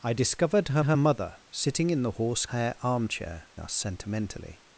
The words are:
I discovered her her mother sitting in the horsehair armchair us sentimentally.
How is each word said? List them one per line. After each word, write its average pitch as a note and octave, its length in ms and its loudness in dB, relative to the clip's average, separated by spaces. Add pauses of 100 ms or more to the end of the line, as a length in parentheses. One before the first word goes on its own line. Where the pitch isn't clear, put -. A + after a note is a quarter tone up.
I A#2+ 100 0
discovered E3 560 2
her D3 140 4
her D3 140 4
mother C#3 420 2 (120)
sitting E3 400 0
in D3+ 140 2
the A#2 80 0
horsehair A#2+ 720 -2
armchair A2 760 -2
us D#2+ 140 -8
sentimentally. G2 920 -6 (140)